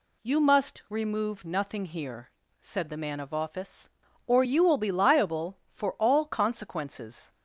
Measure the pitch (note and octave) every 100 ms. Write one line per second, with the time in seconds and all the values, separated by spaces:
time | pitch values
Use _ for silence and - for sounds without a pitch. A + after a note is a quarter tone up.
0 | _ _ A3 D4 D4 C#4 C4+ - _ A3
1 | G#3+ G#3+ G#3+ G#3 E3 F3+ G3+ G#3+ F#3 E3
2 | C#3 A#2 B2 _ _ _ - G3+ D#3 D3+
3 | D3+ D3 C#3+ D#3 D#3 F#3 G3 - - _
4 | _ _ - B3 B3+ C#4+ F4+ C4+ G#3 F3+
5 | G#3 D#4 F#3 D#3+ E3 - _ - G3+ -
6 | A3 C#4+ D4+ - G#3+ A#3+ - E3+ C#3+ -
7 | A2+ - - _